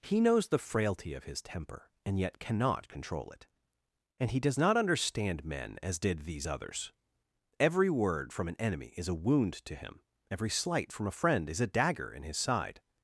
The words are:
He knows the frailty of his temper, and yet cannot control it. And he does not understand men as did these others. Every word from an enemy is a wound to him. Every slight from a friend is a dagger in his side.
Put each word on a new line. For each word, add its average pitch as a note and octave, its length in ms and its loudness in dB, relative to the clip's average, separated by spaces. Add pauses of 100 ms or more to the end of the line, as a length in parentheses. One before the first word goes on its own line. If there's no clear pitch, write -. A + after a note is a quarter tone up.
He G#3 180 2
knows A#3 280 6
the D3 100 2
frailty G#2 560 0
of C2 120 -10
his - 160 -8
temper, - 480 -10 (160)
and G2 140 0
yet F2+ 200 -2
cannot A2+ 480 0
control C#2 440 -8
it. - 160 -20 (720)
And B2+ 120 0
he B2+ 80 0
does C3+ 180 0
not F#3 200 4
understand G#2+ 680 0
men C2 360 -6
as F2+ 180 -2
did F2+ 200 0
these D2+ 280 -6
others. A1+ 460 -6 (680)
Every F3+ 300 6
word F#2 420 2
from F2 160 -2
an E2+ 100 -4
enemy D#2+ 380 -2
is F2 120 -4
a F2+ 60 0
wound G2+ 400 2 (120)
to D#2 100 -8
him. - 260 -14 (300)
Every A2 180 -2
slight E3 420 -2
from G#2 160 -4
a F#2+ 40 -2
friend G#2+ 380 2
is E2 100 -4
a A#2+ 80 4
dagger A2+ 440 0
in C2+ 120 -12
his D#2 140 -6
side. G#2+ 420 -2 (240)